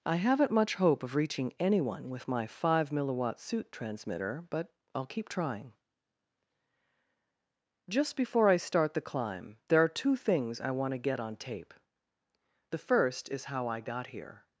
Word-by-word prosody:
I 165 - +2
haven't 260 - +4
much 220 0 +3
hope 165 -8 +4
of 125 0 -6
reaching 145 -4 0
anyone 175 - +1
with 130 0 -9
my 120 -4 -1
five 160 +3 +2
milliwatt 135 -5 -1
suit 225 -1 -5
transmitter 105 - -6
but 160 +1 -4 0.2
I'll 135 -1 -3
keep 220 +11 -7
trying. 130 - -4 2.1
"Just 280 +9 +1
before 235 -5 +4
I 185 - +8
start 160 -3 +1
the 155 - 0
climb 110 -7 -6
there 160 -1 +8
are - - +6
two 270 +11 +1
things 145 - 0
I 130 - -2
want 135 +1 -1
to - - -3
get 135 0 -1
on 110 -1 -6
tape. - - -10 1.0
The 165 - -4
first 130 - +2
is 135 -1 -6
how 130 -3 -3
I 115 -1 -3
got 125 +2 -6
here. - - -14
140 Hz, 165 wpm, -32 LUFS, 125-180 Hz, 2.1 s, I